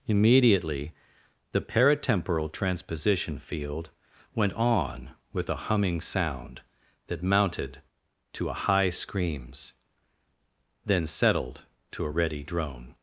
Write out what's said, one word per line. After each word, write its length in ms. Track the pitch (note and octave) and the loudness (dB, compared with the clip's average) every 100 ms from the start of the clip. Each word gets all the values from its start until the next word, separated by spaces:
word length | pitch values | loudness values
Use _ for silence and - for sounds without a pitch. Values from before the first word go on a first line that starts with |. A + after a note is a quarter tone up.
| - | 2
Immediately, 840 | G#2 G#2+ C3 B2 F#2+ E2 C#2+ D2+ - _ _ _ _ _ | 4 6 6 6 4 2 -4 -6 -12 _ _ _ _ _
the 100 | G2+ | -4
paratemporal 880 | - A2+ C3+ D3 - G2+ D#2+ E2 D#2 | 0 4 4 2 0 0 0 -2 -2
transposition 880 | - F#2+ F2+ - D#2+ G#2 F#2+ - C#2+ | -2 -2 -2 -4 -2 0 0 -2 -6
field 520 | - D#2+ C#2+ D2 E2 _ _ _ _ | -6 -6 -4 -6 -8 _ _ _ _
went 200 | - G2+ | -2 0
on 580 | G#2+ A#2+ G#2+ C#2 C2 B1+ - _ | 2 2 2 0 -6 -12 -16 _
with 160 | F#2 F2 | -4 -2
a 180 | D2 - | -4 0
humming 340 | G#2+ G2 F2 | 0 2 -2
sound 600 | - G2 E2 C2 B1 B1 _ _ _ _ - | -2 0 0 -4 -10 -14 _ _ _ _ -8
that 160 | E2+ | -4
mounted 580 | F2+ G2 G2 - C2+ - _ _ _ _ _ | 2 2 2 -2 -8 -10 _ _ _ _ _
to 160 | - E2 | -6 -4
a 40 | |
high 360 | - - G2 F#2+ | -2 0 2 2
screams, 840 | F2 - G2 F2 C#2+ A#1+ - - _ _ _ _ _ _ _ _ _ _ _ | 0 -4 -2 -2 -4 -8 -14 -16 _ _ _ _ _ _ _ _ _ _ _
then 200 | G#2+ F#2+ | 0 0
settled 600 | D#2+ - A#2 E2+ B1 C2 - _ _ | 2 2 2 2 -2 -10 -20 _ _
to 140 | - | -6
a 40 | D#2 | -2
ready 360 | D#2 D#2+ D2 | 0 0 -2
drone. 520 | D2 E2+ D2+ B1 B1 - | -4 -4 -4 -6 -14 -18